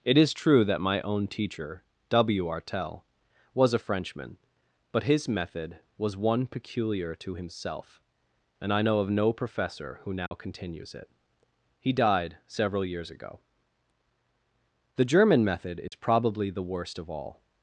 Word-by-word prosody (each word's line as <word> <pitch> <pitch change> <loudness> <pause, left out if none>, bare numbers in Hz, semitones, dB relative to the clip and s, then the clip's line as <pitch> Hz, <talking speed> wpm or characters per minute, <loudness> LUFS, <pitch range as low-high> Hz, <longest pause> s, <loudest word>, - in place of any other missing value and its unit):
It 125 +3 +5
is 155 -2 +8
true 135 -9 +6
that 100 -1 0
my 95 +1 +1
own 100 0 -2
teacher, 105 -2 -6 0.3
W 110 -6 +4
artel, 80 -1 -6 0.5
was 130 -1 +5
a 115 - +3
Frenchman, 100 -6 -6 0.6
but - - +1
his 150 +1 +3
method 85 -6 -4 0.2
was 105 -2 -3
one 115 +5 +1
peculiar 110 -9 -4
to 95 - -9
himself, 85 -1 -10 0.6
and 100 +1 -2
I 105 - +3
know 110 -1 +3
of 100 0 -1
no 105 +2 +3
professor 120 0 -6
who 100 - -6
now 90 -1 -6
continues 85 -4 -11
it. - - -15 0.7
He - - +1
died 90 -10 +2
several 100 -3 -1
years 85 -2 -7
ago. - - -15 1.5
The 130 - +4
German 175 - +7
method 90 -3 -2
is - - -12
probably 115 -3 +2
the 95 +1 -6
worst 90 -1 -6
of - - -10
all - - -10
105 Hz, 150 wpm, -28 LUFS, 90-115 Hz, 1.5 s, is